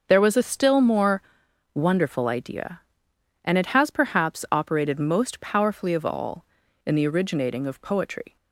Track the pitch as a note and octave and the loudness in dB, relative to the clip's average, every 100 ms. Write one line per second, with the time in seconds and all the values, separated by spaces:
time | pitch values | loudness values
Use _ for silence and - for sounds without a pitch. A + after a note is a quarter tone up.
0 | _ F#3+ G#3 A3+ A#3 - C4+ C#4 B3 A3 | _ 4 6 2 -2 0 2 4 4 4
1 | G3+ F#3+ _ _ _ _ _ C#3+ E3+ F#3 | 2 0 _ _ _ _ _ -2 0 2
2 | D3+ - A#2+ A#2+ - - - F3 _ _ | 0 -2 -2 -4 -6 -10 -10 -14 _ _
3 | _ _ _ _ - F#3 F3+ C4+ D4 - | _ _ _ _ -2 0 2 2 2 0
4 | C#4+ F#3 D#3+ - - D3+ D#3 D#3 D3 C#3+ | 0 0 -2 -6 -4 -2 0 -2 -2 -2
5 | D3+ F3 B3+ - - G#3 G#3 - F#3 E3 | -2 0 -2 -8 -4 0 0 -2 -4 -2
6 | D#3 C#2 A2+ F3 _ _ _ _ - D3+ | -4 -6 -8 -10 _ _ _ _ -2 0
7 | D3 E3 F#3+ D#3+ B2+ A#2 C#3 C3 - G3+ | 0 -2 -2 -2 -4 -4 -8 -10 -4 -4
8 | - - - _ _ | -4 -10 -14 _ _